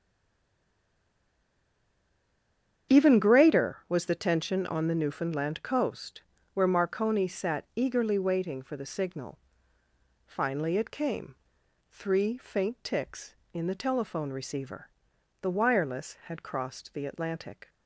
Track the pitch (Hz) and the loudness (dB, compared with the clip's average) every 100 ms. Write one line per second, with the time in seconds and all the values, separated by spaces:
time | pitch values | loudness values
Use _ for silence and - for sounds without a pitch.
0 | _ _ _ _ _ _ _ _ _ _ | _ _ _ _ _ _ _ _ _ _
1 | _ _ _ _ _ _ _ _ _ _ | _ _ _ _ _ _ _ _ _ _
2 | _ _ _ _ _ _ _ _ _ 269 | _ _ _ _ _ _ _ _ _ 8
3 | 294 226 202 254 320 208 107 - _ 175 | 8 6 8 8 8 6 2 -4 _ -2
4 | - 170 180 165 - 190 180 160 160 165 | -2 -2 0 0 0 -4 -2 -2 0 0
5 | 151 - 170 151 143 156 - 262 160 - | -2 -2 -4 -2 -4 -6 -4 0 -2 -4
6 | - - _ _ _ - 185 180 175 - | -18 -20 _ _ _ 0 2 4 0 -2
7 | 220 214 185 - 175 151 - - 254 247 | 0 0 -2 -2 -2 -2 -4 -4 0 0
8 | 226 202 185 185 180 131 135 139 139 - | 0 0 0 0 -2 -8 -8 -10 -8 -4
9 | 185 160 117 - _ _ _ _ _ _ | -4 -4 -12 -16 _ _ _ _ _ _
10 | _ _ _ - 139 139 160 185 220 - | _ _ _ -4 -2 -2 0 -2 -4 -4
11 | 294 208 - - _ _ _ _ _ - | -4 -4 -8 -20 _ _ _ _ _ -12
12 | 202 190 208 247 - 208 190 254 - 165 | 0 2 2 -4 -6 -2 -2 -4 -4 -4
13 | 131 - - _ _ 170 170 190 262 262 | -4 -12 -18 _ _ -6 -4 -4 -2 -2
14 | 220 160 143 135 - 143 131 - - _ | -2 -4 -4 -6 -6 -8 -8 -12 -16 _
15 | _ _ _ _ 190 180 233 226 147 127 | _ _ _ _ -4 0 2 2 0 -4
16 | - - - 165 - 135 127 - - - | -10 -18 -12 -12 -8 -6 -6 -10 -12 -8
17 | 139 - 165 165 - 98 - _ | -8 -6 -6 -6 -10 -16 -20 _